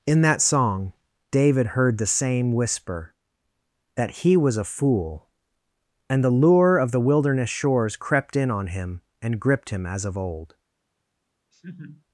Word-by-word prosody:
In 155 +2 +4
that 155 -1 +3
song 100 -9 +1 0.4
David 135 -3 +3
heard 125 -1 0
the 110 - -3
same 125 +3 0
whisper, 95 -8 -4 0.8
that - - -3
he 180 +2 +2
was 140 -10 +2
a 105 - -3
fool! 95 - -3 0.8
And 135 0 +1
the 130 - +2
lure 180 +8 +5
of 130 -7 0
the 130 - 0
wilderness 135 -2 +1
shores 120 -6 -1
crept 140 -1 -2
in 135 -2 0
on 100 -3 -4
him 90 0 -9 0.2
and 115 -1 -4
gripped 135 +5 -1
him 95 -3 -7
as 95 +2 -7
of 100 -1 -7
old. 80 -4 -9
125 Hz, 150 wpm, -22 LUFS, 100-140 Hz, 0.8 s, lure